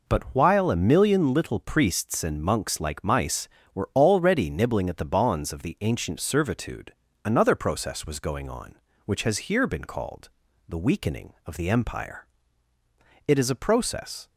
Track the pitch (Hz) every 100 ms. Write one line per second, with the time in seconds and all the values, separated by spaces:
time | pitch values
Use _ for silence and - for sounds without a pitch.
0 | _ 104 - 127 160 202 185 87 95 160
1 | 214 196 147 135 160 104 - 160 110 -
2 | - - 82 76 80 110 - - 76 76
3 | 92 123 71 - - _ _ - - 135
4 | 156 196 175 165 78 73 123 107 90 87
5 | 76 92 120 80 73 71 85 - 107 120
6 | - 80 - 135 139 - - 58 - _
7 | _ _ 104 123 226 - 95 76 - -
8 | - 76 82 71 69 64 - - _ _
9 | - 101 120 107 - 220 254 73 65 -
10 | - - - _ _ _ - 85 98 208
11 | - 60 - _ - 80 85 120 117 -
12 | - - _ _ _ _ _ _ _ _
13 | _ _ - 139 127 131 - 233 - -
14 | - - -